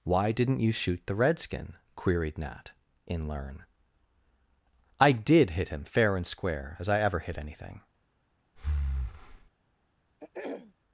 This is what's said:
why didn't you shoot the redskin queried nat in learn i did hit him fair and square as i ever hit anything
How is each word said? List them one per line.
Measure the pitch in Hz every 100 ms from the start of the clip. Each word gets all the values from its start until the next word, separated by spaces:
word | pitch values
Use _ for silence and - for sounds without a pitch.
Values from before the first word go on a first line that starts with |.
why | - 90 104
didn't | 117 123 127
you | 110
shoot | 110 - 87
the | -
redskin | 98 131 165 - - 82 - _
queried | - - 87 78 78
nat | 73 - - _ _ _
in | - 87 76
learn | 73 67 67 - _ _ _ _ _ _ _ _ _ _ _ _ _
i | 143
did | 123 107 160 95
hit | 85 87
him | 76
fair | - - 110
and | 95
square | 87 - 95 76 69 82
as | 92
i | 104
ever | 104 87
hit | - 80
anything | 76 - 90 98 _ _ _ _ _ _ _ - 73 71 67 67 60 - - - - _ _ _ _ _ _ _ - - - 269 226 _ _